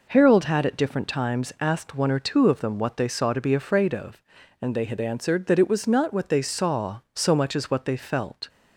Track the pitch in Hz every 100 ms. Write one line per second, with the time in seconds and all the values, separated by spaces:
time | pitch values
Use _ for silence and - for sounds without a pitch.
0 | _ 262 285 214 151 151 147 - 143 135
1 | - 143 120 120 127 - 156 160 - 135
2 | 139 135 - 294 233 131 113 104 113 -
3 | 123 - 120 127 135 139 - 202 196 113
4 | 95 - _ - - _ 123 117 110 113
5 | 113 120 - 175 185 170 - 208 - 240
6 | 302 196 - 147 131 - 180 135 101 110
7 | _ - - 151 135 151 - 131 - 131
8 | - 139 104 - - _ _